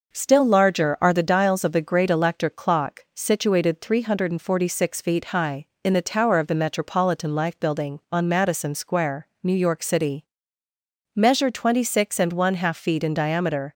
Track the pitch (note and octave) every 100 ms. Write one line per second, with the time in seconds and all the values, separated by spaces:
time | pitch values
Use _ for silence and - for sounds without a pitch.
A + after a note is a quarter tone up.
0 | _ - - C#4 C4 G3 G3 F3 D3+ -
1 | F3+ F3 E3 F#3 G3 F#3+ E3+ E3 D#3 F3
2 | F#3 D#3+ E3 - D#3+ - - E3 C#3 -
3 | _ - - G#3 G#3+ F#3 E3+ E3 - A3+
4 | A3+ G3 F3+ E3+ - F#3 F3+ - F3 -
5 | - E3+ - F3+ D#3 C#3 - _ F#3+ F#3
6 | - A3 A#3 E3+ D#3 D#3+ D#3+ - D#3 F#3
7 | F#3 E3+ D#3 D3+ E3 - D#3+ D3 C#3+ C#3+
8 | _ F3 F3 F3 F#3+ D#3+ D3 D3 - F3+
9 | D#3 C#3 - _ F3+ F#3 F3+ D#3+ - E3+
10 | D3+ C#3 _ _ _ _ _ _ _ _
11 | _ G#3 A3 C4+ C4+ - A#3 A#3+ A#3 G#3+
12 | G#3 - F3 F3 F#3 F#3 F3 D#3+ - D#3+
13 | D#3 D#3 D3+ E3 E3+ D3 C#3